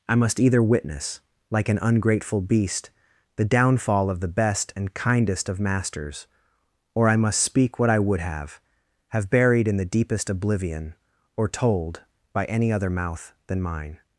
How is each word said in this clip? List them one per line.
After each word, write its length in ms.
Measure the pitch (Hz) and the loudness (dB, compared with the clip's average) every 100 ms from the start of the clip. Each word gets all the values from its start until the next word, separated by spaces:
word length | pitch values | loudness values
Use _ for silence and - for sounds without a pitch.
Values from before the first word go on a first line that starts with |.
| - | 2
I 80 | |
must 240 | 117 113 - | 2 2 4
either 240 | 127 120 | 4 4
witness, 580 | 113 117 73 71 - - _ _ _ | 4 2 0 -8 -10 -12 _ _ _
like 200 | 110 104 | -2 0
an 100 | 107 | 0
ungrateful 600 | 113 117 107 110 - 107 | 2 2 2 0 -2 -4
beast, 480 | 92 113 95 - - _ _ _ _ - | 0 0 0 -4 -10 _ _ _ _ -4
the 80 | |
downfall 640 | 110 123 127 127 - 101 98 | 0 4 4 2 2 2 2
of 100 | 90 | -2
the 80 | 90 | -4
best 460 | 92 110 98 - | 0 0 0 -6
and 180 | - 98 | -6 -8
kindest 560 | - 123 123 101 92 - | -4 0 2 2 -2 -4
of 100 | 95 | -4
masters, 680 | 101 95 - 87 73 73 - _ _ _ _ _ _ | -2 -2 -4 -8 -10 -12 -18 _ _ _ _ _ _
or 140 | 113 113 | 0 2
I 80 | |
must 260 | 110 110 - | 4 2 0
speak 380 | - 135 123 - | 0 2 0 2
what 100 | 120 | 2
I 100 | 110 | 2
would 200 | 101 92 | 2 0
have 400 | 85 76 73 - _ _ _ _ _ | -4 -8 -10 -16 _ _ _ _ _
have 200 | 110 98 | -6 0
buried 380 | 127 123 120 107 | 2 4 4 2
in 80 | |
the 100 | 101 | 0
deepest 440 | 90 113 117 110 - | 0 -2 0 -4 -4
oblivion, 680 | 95 104 101 92 78 80 - _ _ _ - | -4 -2 -2 -4 -6 -10 -14 _ _ _ -4
or 120 | 107 | -4
told 540 | - 123 98 82 85 _ _ _ | 0 0 0 -2 -10 _ _ _
by 120 | 101 - | -4 -2
any 260 | 113 113 | 0 0
other 180 | 107 95 | 0 -2
mouth 440 | 90 87 82 - _ - | -2 -4 -6 -14 _ -6
than 120 | 95 | -4
mine." 400 | 90 80 76 78 _ | -2 -6 -8 -14 _